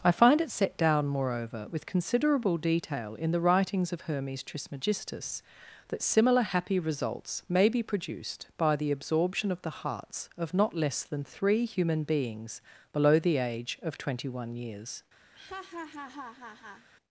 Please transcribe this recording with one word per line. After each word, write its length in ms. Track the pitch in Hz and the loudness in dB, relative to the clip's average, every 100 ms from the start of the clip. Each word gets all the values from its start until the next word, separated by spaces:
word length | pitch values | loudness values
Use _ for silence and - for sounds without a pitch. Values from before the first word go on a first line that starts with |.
I 80 | 185 | 4
find 300 | - 240 302 | 8 6 6
it 80 | 320 | 0
set 280 | - 202 - | 0 -2 2
down, 280 | 160 151 | 2 4
moreover, 600 | 143 139 131 120 113 113 107 | 0 -2 -2 -2 -4 -8 -6
with 140 | 160 | -8
considerable 720 | - 185 - 240 294 285 208 170 | -2 -2 0 2 2 2 2 0
detail 600 | 165 165 - 139 110 110 | 0 0 -2 -6 -6 -4
in 160 | 160 | 0
the 80 | 170 | 2
writings 520 | 170 185 190 190 180 | 4 4 2 0 -2
of 100 | 170 | -4
Hermes 400 | - 143 135 131 | -4 -4 -4 -6
Trismegistus, 1000 | - 151 - 139 208 208 - 87 - - _ - - - - | -8 -10 -8 -4 -2 -2 -6 -10 -8 -10 _ -20 -20 -20 -8
that 140 | - | -4
similar 380 | - - 240 247 | 2 4 6 4
happy 400 | 214 185 - 190 | 4 -2 0 0
results 640 | 160 147 120 - - - - | 0 -2 -2 -4 -8 -10 0
may 180 | 180 208 | 4 4
be 140 | 233 | 2
produced 680 | 220 196 165 95 - - - - | -2 -4 -4 -8 -8 -12 -16 0
by 200 | 156 147 | 2 2
the 160 | 151 | 0
absorption 600 | 143 - 160 180 185 202 | -2 0 0 2 0 -2
of 80 | 180 | -2
the 240 | 160 - | -6 -6
hearts 460 | 147 110 - - - - | -6 -6 -8 -12 -12 -6
of 160 | 170 | -2
not 200 | 185 214 | 2 2
less 300 | 170 151 - | 2 -2 -2
than 200 | - 147 | -6 -6
three 420 | 139 - 196 214 240 | -6 -2 2 2 0
human 380 | - 165 156 | 0 0 0
beings 580 | 147 156 120 110 110 - - - _ | 0 0 0 -6 -10 -14 -16 -20 _
below 260 | 143 147 160 | 4 6 6
the 160 | 170 147 | 4 2
age 420 | 123 117 120 - | 0 -4 -6 -6
of 160 | 170 - | -6 -4
twenty 300 | - 123 139 | -4 -4 -4
one 260 | 123 117 | -6 -6
years. 500 | 120 120 104 117 - _ _ _ - - 381 370 339 311 294 277 277 247 247 240 226 220 226 233 _ _ | -6 -8 -8 -10 -14 _ _ _ -20 -14 -12 -10 -12 -10 -12 -12 -12 -14 -14 -16 -16 -18 -20 _ _ _